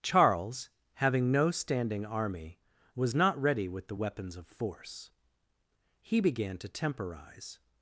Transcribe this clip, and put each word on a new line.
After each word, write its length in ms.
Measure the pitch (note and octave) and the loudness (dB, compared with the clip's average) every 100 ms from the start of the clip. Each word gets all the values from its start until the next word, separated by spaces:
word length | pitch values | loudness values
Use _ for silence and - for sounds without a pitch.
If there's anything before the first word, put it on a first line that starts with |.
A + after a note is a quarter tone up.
Charles, 680 | - F#3 D3 F2+ G2+ C3 - _ _ | 4 6 6 6 -2 -8 -14 _ _
having 360 | - C3+ B2+ B2 | 0 2 4 4
no 200 | C#3 D#3+ | 4 2
standing 540 | E3+ - C3 A#2 G#2 | 0 -2 -2 0 -2
army, 540 | G#2 A2 G#2+ F2 D#2+ - _ _ _ | -4 -2 -2 -4 -10 -16 _ _ _
was 200 | B2 B2 | -2 0
not 260 | C3+ F#3+ C#3+ | 2 2 2
ready 280 | C#3 B2+ F#2 | 0 0 -2
with 180 | F#2+ - | -6 -8
the 80 | |
weapons 420 | G2 G#2 - F#2 F2 | -4 -4 -4 -10 -10
of 120 | E2+ | -16
force: 640 | - A2 E2+ - - - _ _ _ _ _ _ _ _ _ | -6 -6 -6 -14 -16 -18 _ _ _ _ _ _ _ _ _
he 180 | - A3+ | 0 2
began 380 | F#3+ A#2 G2 F2+ | 2 0 -4 -6
to 80 | G2+ | -10
temporize. 920 | - D#3 C#3 F#2+ D#2+ C#2+ - - - _ _ | -4 -4 -4 -8 -8 -16 -18 -18 -18 _ _